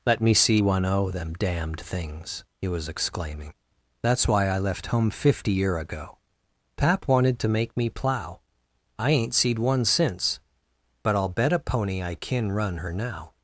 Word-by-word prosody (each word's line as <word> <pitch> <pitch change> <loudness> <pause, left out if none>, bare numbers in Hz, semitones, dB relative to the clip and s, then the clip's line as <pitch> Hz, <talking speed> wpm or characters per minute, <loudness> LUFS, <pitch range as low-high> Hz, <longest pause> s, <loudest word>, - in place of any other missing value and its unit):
"Let 115 -2 +3
me 115 0 +5
see 110 0 +6
one 95 -2 +2
o' 95 0 0
them 80 -3 -6
damned 85 -4 -3
things!" 80 -3 -8 0.2
he 95 - -3
was 85 -3 -4
exclaiming. 75 -1 -5 0.5
"That's 125 0 +3
why 100 -2 +3
I 95 0 0
left 95 +3 -4
home 115 -2 +3
fifty 140 -3 +1
year 95 -2 +1
ago. 80 0 -10 0.6
Pap 175 +6 +2
wanted 130 -2 +4
to 110 0 0
make 115 +1 -1
me 120 -1 0
plow! 135 -1 -4 0.6
I 130 +7 +1
ain't 120 -5 +2
seed 120 -2 +4
one 130 +1 +2
since, 115 - +2 0.6
but 105 -1 +2
I'll 95 -1 0
bet 115 - 0
a 175 - +3
pony 100 -6 -3
I 85 -1 -5
kin 115 -6 -3
run 105 -5 -2
her 85 +1 -7
now! 115 +5 -7
105 Hz, 180 wpm, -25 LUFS, 90-120 Hz, 0.6 s, see